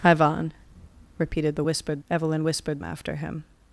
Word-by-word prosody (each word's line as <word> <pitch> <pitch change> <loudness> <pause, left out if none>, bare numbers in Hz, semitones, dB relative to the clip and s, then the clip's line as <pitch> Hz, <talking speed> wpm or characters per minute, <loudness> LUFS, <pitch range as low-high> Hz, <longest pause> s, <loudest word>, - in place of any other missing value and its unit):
Ivan, 160 -2 +7 0.7
repeated 155 -2 +1
the 150 - 0
whispered. 155 -1 -1
Evelyn 160 -2 +1
whispered 155 -2 -1
after - - -6
him. 155 +1 -7
155 Hz, 130 wpm, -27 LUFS, 150-160 Hz, 0.7 s, Ivan